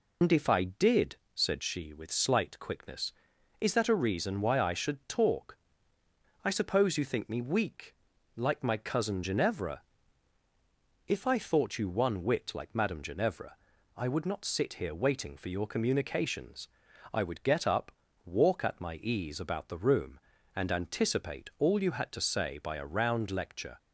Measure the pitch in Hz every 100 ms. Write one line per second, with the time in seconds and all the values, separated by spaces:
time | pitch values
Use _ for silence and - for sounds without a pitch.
0 | _ _ 175 160 - 95 92 - 214 247
1 | 71 - _ - - 71 - 90 78 76
2 | 80 - - 123 87 - - 90 - 69
3 | - _ _ _ _ _ 214 233 226 214
4 | 120 87 98 98 107 135 92 87 - 147
5 | - - 214 80 - - _ _ _ _
6 | _ _ _ _ 196 - - 196 202 156
7 | 135 120 - 117 120 196 214 - - _
8 | _ _ _ - 127 - 123 110 - 127
9 | 107 95 90 101 196 190 85 69 _ _
10 | _ _ _ _ _ _ _ _ _ _
11 | - 202 262 254 - 156 110 - 98 92
12 | 127 98 90 123 - - 73 113 104 85
13 | 71 76 110 - - - _ _ _ -
14 | 127 151 - - - - 147 - 87 87
15 | 131 131 - 71 - 92 107 117 117 135
16 | 135 - 170 - 65 - - _ _ -
17 | - 110 90 82 - 156 - 95 - _
18 | _ _ - 92 165 - - - 87 82
19 | 113 113 80 73 80 80 - 85 110 127
20 | 65 67 _ _ _ - 92 87 85 -
21 | 220 104 85 71 - _ 151 202 190 120
22 | - - - - 80 71 80 76 71 90
23 | 117 117 104 95 87 - 64 60 _